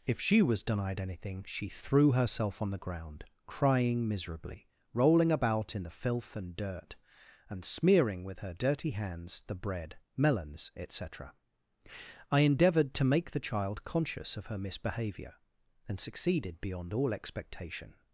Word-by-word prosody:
If 125 - -1
she 215 +2 +6
was 115 - +4
denied 100 -4 -3
anything 95 +1 -8
she 100 0 -5
threw 140 +8 +4
herself 115 -6 +2
on 105 -2 -2
the 100 - -6
ground, 80 -4 -11 0.2
crying 120 -4 +1
miserably, 85 -6 -7 0.3
rolling 165 +7 +5
about 115 -8 +1
in 95 - -5
the 85 - -12
filth 120 +4 -5
and 90 -5 -9
dirt, 95 -4 -8 0.5
and 95 -4 -9
smearing 150 - +5
with 95 -1 -11
her 95 -5 -9
dirty 140 - 0
hands 90 -4 -5
the 105 - -7
bread, 90 -4 -8 0.2
melons, 100 - 0
et - - -10
cetera. - - -3 1.0
I 140 - +6
endeavoured 150 0 +4
to 140 - +3
make 145 +6 +2
the 145 - -4
child 105 -1 -4
conscious 165 -6 -2
of 105 -4 -10
her 105 - -7
misbehaviour, 100 +1 -4 0.5
and 95 - -4
succeeded 145 - +2
beyond 90 -1 -7
all 135 +1 0
expectation. 105 - -7
105 Hz, 150 wpm, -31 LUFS, 95-135 Hz, 1.0 s, she